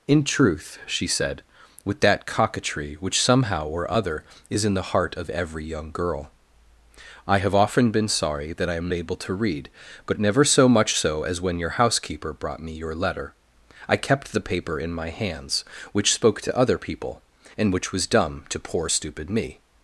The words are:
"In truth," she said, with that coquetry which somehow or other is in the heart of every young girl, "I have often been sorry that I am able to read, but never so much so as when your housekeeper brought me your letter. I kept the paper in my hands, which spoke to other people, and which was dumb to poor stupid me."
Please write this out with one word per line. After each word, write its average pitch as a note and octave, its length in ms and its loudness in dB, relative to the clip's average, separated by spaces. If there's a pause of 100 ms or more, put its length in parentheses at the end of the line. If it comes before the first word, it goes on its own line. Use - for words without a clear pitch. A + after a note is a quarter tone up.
"In D3 160 6
truth," G#2 640 2
she - 180 -4
said, C#2+ 380 -4 (420)
with G2+ 160 -2
that G2+ 240 4
coquetry D#2 720 -2
which F#2 260 -2
somehow G2+ 460 2
or E2 220 -4
other F2+ 360 -2 (240)
is G#2 160 -2
in G2+ 80 2
the F#2 160 -2
heart F2+ 260 0
of E2+ 140 -8
every D#2+ 340 -6
young D#2 280 -8
girl, D#2 400 -4 (960)
"I G2 100 4
have F#2+ 160 0
often G#2+ 380 4
been G#2+ 160 0
sorry D2+ 460 -2
that F2 160 -2
I E2+ 80 -2
am F2 140 -4
able F2 240 -4
to - 180 -6
read, G#2 360 -2 (360)
but - 140 -2
never G#2 240 6
so C3+ 240 8
much A2 280 6
so D#2 280 0
as F2 160 -4
when F2 180 -2
your E2+ 240 0
housekeeper D#2+ 500 0
brought D2 300 -8
me D#2+ 120 -10
your D#2+ 200 -6
letter. E2 400 -4 (540)
I A2 80 4
kept - 360 0
the G#2+ 80 0
paper E2+ 380 -4
in E2 160 -4
my E2 160 -6
hands, D#2 540 -6 (280)
which G#2 220 2
spoke - 280 4
to - 140 -4
other B2 220 4
people, - 460 -10 (340)
and G#2 140 2
which F#2 200 -2
was F#2 140 -4
dumb D#2 440 0
to - 100 -6
poor D#2+ 280 -4
stupid D#2 440 -4
me." G2 320 -4 (220)